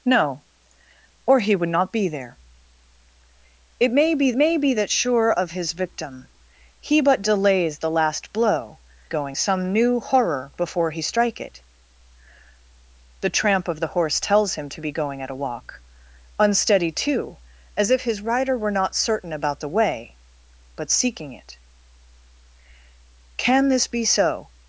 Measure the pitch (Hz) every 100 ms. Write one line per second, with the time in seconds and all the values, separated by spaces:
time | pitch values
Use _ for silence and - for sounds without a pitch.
0 | 247 247 147 156 _ _ _ _ _ _
1 | _ _ - 262 202 190 170 170 214 226
2 | 185 151 123 - - - _ _ _ _
3 | _ _ _ _ - _ _ _ 240 254
4 | 320 294 269 233 311 339 277 226 208 -
5 | 247 240 226 190 175 175 165 170 180 -
6 | 147 131 131 _ - _ - _ - 302
7 | 277 262 202 202 202 190 165 147 160 160
8 | 156 151 - 220 226 151 110 107 - -
9 | - 156 143 135 - 185 185 208 240 247
10 | - 262 208 139 135 - 175 180 165 151
11 | 151 233 240 - - - _ _ _ _
12 | _ - - - - _ _ _ _ -
13 | - _ 190 - 214 190 180 156 156 180
14 | 160 - - 208 208 - 143 - 151 156
15 | 147 135 135 131 139 120 - - - -
16 | - - - - 208 196 - 196 170 156
17 | - 262 127 - - - - - 208 254
18 | 247 208 214 240 269 254 214 196 190 -
19 | - 220 175 151 147 143 147 185 202 123
20 | 117 - - - - - - - 156 -
21 | 247 - 147 110 - - - - - -
22 | - - - - - - - - - -
23 | - - - - - 262 269 254 - 240
24 | 220 - 170 107 - -